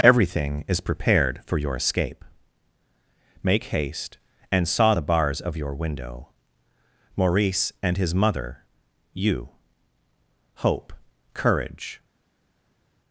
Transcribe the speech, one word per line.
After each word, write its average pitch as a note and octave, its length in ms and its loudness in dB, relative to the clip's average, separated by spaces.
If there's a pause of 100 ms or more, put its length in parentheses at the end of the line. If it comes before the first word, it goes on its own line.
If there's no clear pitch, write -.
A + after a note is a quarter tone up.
Everything D#2+ 640 4
is F#2 140 0
prepared D#2 640 0
for E2 140 -2
your C#2+ 160 -2
escape. - 500 -4 (1160)
Make F#2+ 220 0
haste - 520 -6 (320)
and F2+ 200 2
saw A2 260 4
the E2+ 80 0
bars D2+ 400 0
of D#2 160 -4
your C#2+ 160 -4
window. C2 560 -6 (880)
Maurice F#2+ 680 0
and F2 160 0
his F2 160 0
mother E2+ 460 -2 (520)
you. F#2+ 380 -2 (1040)
Hope, - 400 -2 (400)
courage!" - 680 -2 (1120)